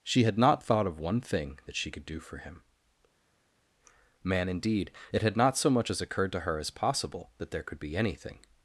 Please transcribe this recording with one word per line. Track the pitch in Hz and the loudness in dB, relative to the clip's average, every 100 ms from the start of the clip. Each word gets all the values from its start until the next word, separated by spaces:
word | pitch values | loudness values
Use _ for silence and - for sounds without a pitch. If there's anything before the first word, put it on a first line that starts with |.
She | - 127 | 2 4
had | 113 101 | 4 6
not | 127 147 | 4 4
thought | - 110 98 | 2 2 2
of | 78 | -2
one | 80 120 | 0 -2
thing | - 92 71 69 | 0 -2 -2 -10
that | - | -10
she | - - | -8 -6
could | - 73 | -8 -10
do | 80 | -10
for | - 78 | -10 -14
him; | - 80 _ _ _ _ _ _ _ _ _ _ _ _ - _ _ _ | -14 -18 _ _ _ _ _ _ _ _ _ _ _ _ -20 _ _ _
man | 90 92 92 | 0 0 0
indeed, | 92 110 107 87 - - | -2 0 0 -2 -10 -4
it | - | 0
had | 110 104 | 0 4
not | 131 - | 2 4
so | 151 | 2
much | 127 - | 4 2
as | 92 | -4
occurred | 90 - 95 | -4 -2 -2
to | 92 | 0
her | 85 78 | -2 -4
as | 76 | -6
possible | - 113 139 - 87 - _ | -2 -2 -2 -6 -8 -14 _
that | - | -8
there | 80 | -6
could | - 80 | -8 -10
be | 73 82 | -6 -2
anything. | 110 73 - 53 _ _ | -2 -2 -12 -16 _ _